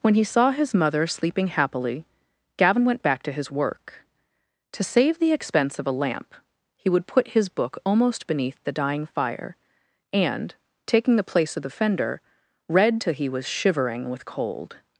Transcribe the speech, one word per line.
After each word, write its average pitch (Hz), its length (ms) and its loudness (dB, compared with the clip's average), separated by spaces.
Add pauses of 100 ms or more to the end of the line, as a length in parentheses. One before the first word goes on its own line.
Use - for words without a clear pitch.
When 214 140 4
he 214 80 4
saw 233 260 2
his 277 240 0
mother 156 320 2
sleeping 170 420 -2
happily, 135 580 -2 (520)
Gavin 202 280 4
went 247 180 0
back 135 200 0
to 147 80 -4
his 139 200 -6
work. - 520 -6 (680)
To - 120 -6
save 285 360 2
the 320 120 2
expense 143 460 0
of 139 80 -6
a 139 60 -2
lamp, 131 420 -4 (420)
he - 140 -2
would 180 160 2
put - 300 0
his 208 140 4
book - 360 -4
almost 233 400 2
beneath 139 380 -4
the 147 100 -4
dying 147 340 -2
fire, - 500 -6 (560)
and, 147 420 -2 (300)
taking 226 300 2
the 214 140 0
place 165 280 0
of 147 60 -6
the 143 80 -6
fender, 143 500 -2 (480)
read 220 320 4
till 165 140 -2
he 135 160 -2
was 131 180 -4
shivering 127 640 -2
with 123 160 -8
cold. 98 520 -6 (220)